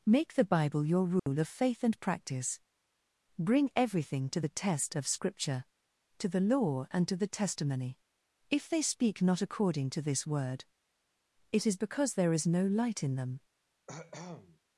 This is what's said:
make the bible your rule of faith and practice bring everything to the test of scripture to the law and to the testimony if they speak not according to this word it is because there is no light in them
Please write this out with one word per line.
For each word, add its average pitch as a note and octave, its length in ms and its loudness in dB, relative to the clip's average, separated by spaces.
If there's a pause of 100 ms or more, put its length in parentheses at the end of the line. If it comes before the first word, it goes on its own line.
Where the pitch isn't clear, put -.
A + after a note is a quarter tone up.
make C4 280 4
the B3 120 4
bible D3+ 380 2
your F3 220 2
rule E3+ 320 0
of D#3+ 100 0
faith - 360 -2
and A3+ 160 2
practice C#3+ 600 -4 (800)
bring A#3+ 380 2
everything D3+ 560 0
to E3 100 -2
the D#3 80 -2
test - 480 -2
of C#3+ 100 -2
scripture - 600 -4 (540)
to G3+ 100 -2
the F#3 120 2
law F#3 500 2
and F3+ 180 2
to F#3+ 80 -2
the G3+ 100 -2
testimony C3+ 720 -4 (500)
if C#4+ 200 0
they D#4+ 120 0
speak - 400 0
not F3+ 200 4
according E3 480 0
to D3+ 120 -4
this C#3+ 240 -2
word C3+ 380 -4 (880)
it G#3+ 160 2
is G3+ 80 2
because B3 380 -2
there F3 180 4
is D#3+ 160 2
no F3 180 4
light G#3+ 380 0
in C3+ 140 -2
them B2+ 240 -6 (1400)